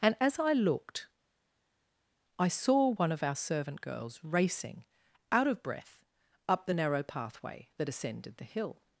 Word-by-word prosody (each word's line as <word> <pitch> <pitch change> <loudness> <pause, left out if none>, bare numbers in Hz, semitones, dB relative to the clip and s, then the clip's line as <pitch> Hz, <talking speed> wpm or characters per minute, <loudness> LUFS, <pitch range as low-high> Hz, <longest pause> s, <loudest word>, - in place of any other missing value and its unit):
And 215 +1 +6
as 270 +4 +3
I 310 -1 +4
looked, 205 - +1 1.3
I 180 - +5
saw 260 +7 +5
one 175 -8 +2
of 160 -1 -3
our 140 -1 +1
servant 145 -1 -3
girls 115 0 -8
racing, 175 +3 0 0.5
out 245 +5 +6
of 265 - 0
breath, - - -9 0.4
up 185 -1 +3
the 185 - +1
narrow 150 -4 +2
pathway 115 -6 -9
that - - -2
ascended - - -7
the - - -12
hill. - - -6
175 Hz, 155 wpm, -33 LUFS, 145-230 Hz, 1.3 s, And